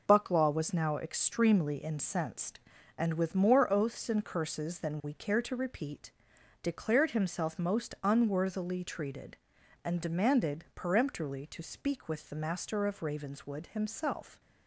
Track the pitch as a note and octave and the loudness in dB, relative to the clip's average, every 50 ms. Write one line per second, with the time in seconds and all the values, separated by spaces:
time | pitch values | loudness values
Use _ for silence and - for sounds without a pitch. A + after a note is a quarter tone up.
0 | _ - G#3 G#3 - - F3+ E3 D#3 D3+ D3 D#3+ D#3+ - - E3+ D#3+ D#3 D3+ C#3 | _ 6 6 6 6 2 4 4 4 4 2 0 -2 0 -2 0 0 0 -2 -2
1 | - - - - - - - - A#3 A3 G#3+ F#3+ D#3 D3 D3 - - D#3 D#3 D3 | -6 -6 -6 -6 -6 -4 2 4 6 6 6 6 4 0 -2 -4 -4 -6 -6 -6
2 | - - - F3+ D#3+ A#2+ - - - - _ - _ - - - - - _ - | -6 -4 -2 -2 -4 -4 -6 -10 -12 -12 _ -16 _ -20 -20 -20 -20 -20 _ -2
3 | E3 E3 D#3+ D#3+ E3+ D#3+ - F#3+ F#3+ G#3 B3 C4+ B3 - G3 G3+ G#3+ A#3 - - | 0 0 2 2 0 2 4 4 6 8 8 6 6 6 4 2 2 2 -2 -6
4 | - - A3 G#3+ G#3+ - - F3 D#3 - - - D3+ D#3+ F3 - - D3+ D3+ D3+ | -4 -2 -2 -2 -2 -2 -2 -2 -2 -2 -4 -6 -6 -6 -6 -6 -4 -4 -4 -4
5 | D3 D3 D3 _ - - G3+ A#3 A#3 - B3+ A#3+ C4 B3+ - - D#3 C#3+ D3 - | -6 -8 -10 _ -4 0 0 0 0 -2 -4 -4 -4 -6 -4 -8 -8 -8 -8 -12
6 | - - _ _ _ _ _ _ - - _ _ - - - - - - A3+ C4 | -14 -20 _ _ _ _ _ _ -20 -20 _ _ -6 -4 -4 -4 -2 2 4 4
7 | D#4 - - A3+ G3 F3 - - E3 D#3+ - - E3+ E3+ G3+ A#3+ - - - _ | 4 2 2 0 0 0 -2 -2 -4 -2 -2 -2 -2 0 0 0 -2 -6 -12 _
8 | - G3 A3 A#3+ A#3+ G#3+ G3 F3+ F#3 F#3+ F3+ G3 F3 F3+ F3+ F3+ F3 - - - | 0 2 4 4 4 4 2 0 0 0 -2 -4 -6 -4 -6 -6 -6 -8 -6 -6
9 | D3+ C#3 C3+ C3+ - - - _ _ _ _ _ _ _ - _ _ E3+ F3 E3+ | -6 -6 -6 -10 -12 -14 -18 _ _ _ _ _ _ _ -20 _ _ -2 -2 -2
10 | E3 E3 E3 F3 G3 B3 C#4+ B3+ F3 D3 D3 D#3+ - - _ - - F3 F3+ A3 | -2 -2 0 2 4 4 4 4 2 2 -4 -6 -10 -18 _ -6 -2 2 4 4
11 | C4+ C#4 - - D#3+ C#3 C#3 C3+ C#3+ - - - - - - - _ C#4 C#4 - | 4 2 -2 -4 -6 -4 -4 -6 -8 -10 -12 -14 -12 -12 -14 -4 _ -4 -4 -4
12 | - - D#3 - - - D#3 D#3 D#3 D#3 F3 F3 - - A3 G#3 G3+ G3+ G3 - | -4 -6 -6 -6 -6 -10 -8 -6 -4 -4 -4 -6 -6 -4 -2 -2 -2 -2 -2 -2
13 | E3 D3+ D3 D3+ D3 C3+ C#3+ - - - C#3 D3 F3 - - G#3+ G#3+ G#3+ - - | -4 -4 -4 -4 -6 -8 -10 -10 -10 -8 -8 -8 -10 -8 -4 -4 -4 -4 -4 -4
14 | - D4 - - - - - _ _ _ _ _ _ | -4 -4 -4 -4 -8 -16 -20 _ _ _ _ _ _